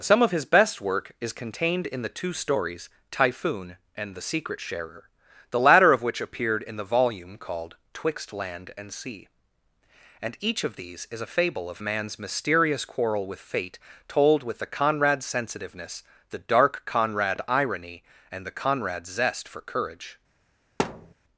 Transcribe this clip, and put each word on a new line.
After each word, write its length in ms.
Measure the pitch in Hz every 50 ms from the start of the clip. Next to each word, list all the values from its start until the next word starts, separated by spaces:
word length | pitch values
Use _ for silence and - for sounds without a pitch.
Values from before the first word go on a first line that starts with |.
Some 220 | - - 202 233 247
of 80 | 202
his 140 | 180 160 131
best 360 | - - 180 220 208 - -
work 340 | 104 98 92 98 - - - _
is 100 | 120 113
contained 540 | - - 123 113 104 - 165 165 175 185 170
in 160 | - 135 127
the 80 | 117 104
two 240 | - - - 180 165
stories 560 | - - - 143 110 87 85 87 87 - - _ _ _ _
Typhoon 680 | - - 135 131 120 - - 175 127 98 90 90 90 _ _ _ _
and 200 | - 104 101 92
The 60 | 92
Secret 380 | - - - 160 151 - -
Sharer, 520 | - - - 98 85 82 80 82 90 _ _ _ _ _ _ - - - _
the 100 | - 120
latter 320 | 127 139 160 185 190 170
of 100 | 139 113
which 200 | 120 120 - -
appeared 420 | 117 - - - 123 113 110 107 107
in 140 | - 110
the 80 | 107 101
volume 520 | 92 120 123 131 120 110 92 87 90 98
called 380 | 107 - - 87 85 82 82 - _ _ _
'Twixt 400 | _ - - 160 151 - - -
Land 400 | 107 101 98 92 87 87 92 - -
and 160 | 101 104 101 -
Sea. 340 | - - 135 110 92 - _ _ _ _ _ _ _ _ _ _ _ _ _ _ _ - - _ _
And 160 | - 117 120 -
each 240 | - 220 226 - -
of 140 | 139 104
these 280 | - 90 87 87 82 - _
is 80 | 117 110
a 140 | 113 -
fable 360 | - - 175 175 131 104 87
of 140 | 87 87 -
man's 400 | 104 107 107 110 107 104 - -
mysterious 680 | 104 95 - - - 147 156 165 165 156 143 127 -
quarrel 440 | - - - 120 113 107 104 98 95
with 100 | 92 -
fate 400 | - - - 113 92 90 - - - - - - _ -
told 340 | - 151 143 151 156 147
with 160 | 131 117 107 -
the 80 | 104
Conrad 560 | - - - 143 147 156 147 143 143 143 135
sensitiveness, 800 | - - - 127 117 - - 101 101 87 - 92 85 - - - _ _ _ _ _ _
the 100 | - 95
dark 420 | - - 120 117 135 139 - - _
Conrad 540 | - - 120 113 110 107 104 104 95 92 - - -
irony, 540 | 123 135 143 123 98 87 87 87 87 85 _ _ - - _ _
and 120 | - 95 95
the 140 | 90 _ -
Conrad 480 | - 135 139 135 107 92 90 87 85
zest 420 | 92 92 110 123 117 - - - -
for 140 | - -
courage. 560 | _ - - 131 107 80 85 - - - - _ _ _ _ _ _ _ _ _ _ _ _ _ - - - - - - - _ _ _ _